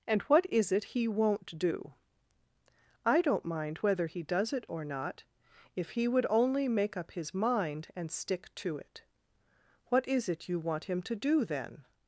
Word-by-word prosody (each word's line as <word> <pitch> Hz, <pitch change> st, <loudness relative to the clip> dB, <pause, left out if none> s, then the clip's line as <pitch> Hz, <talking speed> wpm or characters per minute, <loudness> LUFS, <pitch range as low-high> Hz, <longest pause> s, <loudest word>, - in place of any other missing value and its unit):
"And 215 Hz, -3 st, +2 dB
what 320 Hz, +6 st, +6 dB
is 220 Hz, -, +2 dB
it 200 Hz, +2 st, +3 dB
he 235 Hz, -2 st, +2 dB
won't 210 Hz, -6 st, 0 dB
do?" 175 Hz, -1 st, -1 dB, 1.1 s
"I 330 Hz, -, +6 dB
don't 305 Hz, -5 st, +1 dB
mind 155 Hz, -2 st, -4 dB
whether 190 Hz, -4 st, +2 dB
he 170 Hz, +2 st, -7 dB
does 190 Hz, -, 0 dB
it 260 Hz, -3 st, -1 dB
or 160 Hz, -2 st, -5 dB
not, 140 Hz, -2 st, -6 dB, 0.5 s
if 180 Hz, -2 st, -4 dB
he 235 Hz, 0 st, 0 dB
would 255 Hz, +1 st, +3 dB
only 255 Hz, +5 st, +3 dB
make 205 Hz, -3 st, +1 dB
up 175 Hz, -2 st, -7 dB
his 165 Hz, -2 st, -6 dB
mind 190 Hz, -7 st, 0 dB
and 170 Hz, -2 st, -5 dB
stick 185 Hz, +3 st, -3 dB
to -, -, -4 dB
it." -, -, -16 dB, 0.8 s
"What 255 Hz, +1 st, +3 dB
is 255 Hz, -6 st, +1 dB
it 170 Hz, -1 st, -4 dB
you 180 Hz, -1 st, -1 dB
want 160 Hz, -1 st, -3 dB
him 180 Hz, -2 st, -2 dB
to 230 Hz, +5 st, -4 dB
do, 285 Hz, +6 st, +3 dB
then?" 150 Hz, -, -6 dB
200 Hz, 185 wpm, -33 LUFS, 165-235 Hz, 1.1 s, what